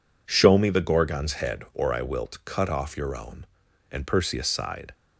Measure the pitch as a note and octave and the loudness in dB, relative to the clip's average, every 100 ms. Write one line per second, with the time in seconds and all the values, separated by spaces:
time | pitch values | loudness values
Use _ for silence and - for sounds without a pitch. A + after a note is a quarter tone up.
0 | _ _ - - G2+ G2 G#2 F#2+ D#2+ D#2+ | _ _ -4 6 8 8 4 0 2 2
1 | D#2+ D2+ D2+ - B1+ G1+ - - C#2 A#1+ | 2 -2 -4 -4 -6 -6 -10 -4 -2 -2
2 | B1+ B1+ A1+ - - - F#2+ C#2+ C#2+ - | -4 -4 -6 -12 -8 -4 -2 -2 -4 -6
3 | C#2 B1+ A1 - - _ _ _ _ C#2+ | -6 -6 -10 -16 -18 _ _ _ _ -10
4 | C#2 G2 F2 - - - - - - - | 0 0 0 -4 -4 -4 -6 -10 -14 -20
5 | _ | _